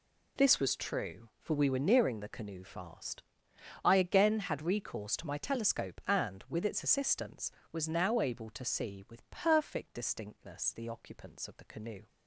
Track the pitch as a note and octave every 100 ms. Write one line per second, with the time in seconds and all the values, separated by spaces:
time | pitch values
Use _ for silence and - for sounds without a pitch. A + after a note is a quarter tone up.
0 | _ _ _ - C4+ - C#3 - - C#3+
1 | G2 F2 A2+ _ - D3 C#3+ C3 D3+ B3+
2 | E3 A2 G2+ - G#2 F#2 F#2 F#2 F2 F2
3 | - - _ _ _ _ - - E3+ F#3+
4 | F3+ G3 G#3 A3 F#3 C#3+ D#3 G#3 - A2+
5 | G#2 - C#3 D3 - C4+ G#3+ - F#2+ -
6 | - G3 A2+ F#2+ - E3 G3 - - -
7 | C#4 - G#2 - - - _ E3 D#3 E3
8 | F#3 A#3+ C#3+ A#2+ A2+ - B2 - A#2 G2
9 | G2 A#2 _ - E4+ D#4 - - - -
10 | - - G#2 - F#2+ E2+ - - A#2 A#2
11 | - - F2+ - - - - - A2 G2+
12 | G#2+ _